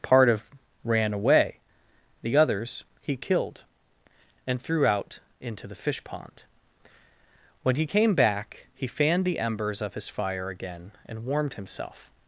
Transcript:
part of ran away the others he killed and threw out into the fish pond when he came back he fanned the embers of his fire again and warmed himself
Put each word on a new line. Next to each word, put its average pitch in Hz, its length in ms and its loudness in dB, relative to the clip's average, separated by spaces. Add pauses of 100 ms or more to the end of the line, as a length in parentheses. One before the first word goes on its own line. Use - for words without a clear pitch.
part 131 280 6
of 110 140 2 (400)
ran 110 300 0
away 107 440 4 (640)
the 120 140 -2
others 123 480 0 (180)
he 139 140 -2
killed 127 480 -4 (840)
and 127 140 -4
threw 160 240 0
out 104 340 0 (200)
into 110 280 -10
the 98 80 -12
fish - 280 -6
pond - 400 -14 (1200)
when 127 120 2
he 156 120 0
came 208 300 2
back 107 500 0 (100)
he 131 120 -4
fanned 170 380 0
the 180 140 0
embers 104 420 -2
of 104 140 -6
his - 140 -6
fire 95 400 -4
again 92 440 -10 (140)
and 113 180 -10
warmed 143 300 -2
himself - 540 -10 (180)